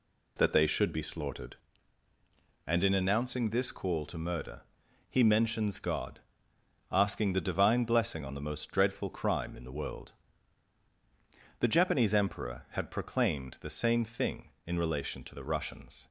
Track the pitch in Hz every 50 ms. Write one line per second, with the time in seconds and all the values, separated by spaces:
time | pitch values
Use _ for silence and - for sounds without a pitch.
0 | _ _ _ _ _ _ _ - 82 82 - 78 78 78 - - 107 90 78 78
1 | 76 - - 82 76 71 69 - 71 67 - _ _ _ _ _ _ _ _ _
2 | _ _ _ _ _ _ _ _ _ _ _ _ _ - 82 87 92 98 95 98
3 | 92 92 101 110 127 123 - 127 120 107 104 120 127 - - - - 92 87 80
4 | 73 71 - 80 80 85 87 78 69 - 58 64 - _ _ _ _ _ _ _
5 | _ _ - 131 120 110 107 110 117 110 - 113 107 104 98 - - 90 80 71
6 | 64 67 65 - _ _ _ _ _ _ _ _ _ _ _ _ _ _ - 95
7 | 101 98 - - 107 98 87 92 82 92 82 87 98 107 120 123 120 110 117 117
8 | 107 - - 80 69 67 69 69 71 76 76 - - - - 95 98 101 - -
9 | 101 92 - - - 107 90 71 60 58 57 58 62 64 65 73 76 64 57 55
10 | 60 - _ _ _ _ _ _ _ _ _ _ _ _ _ _ _ _ _ _
11 | _ _ _ _ _ _ - - - - _ _ - 117 - 165 180 175 175 143
12 | 117 101 104 104 101 92 - - 67 60 60 65 - _ - - 87 - - 101
13 | 92 - - 127 123 98 78 69 65 64 - - - 78 - - - 117 117 120
14 | 113 110 - - 135 95 64 - - - _ _ _ 85 87 85 85 80 78 73
15 | 71 - - 69 - - 69 69 65 71 78 76 - - - 53 - - - -
16 | - _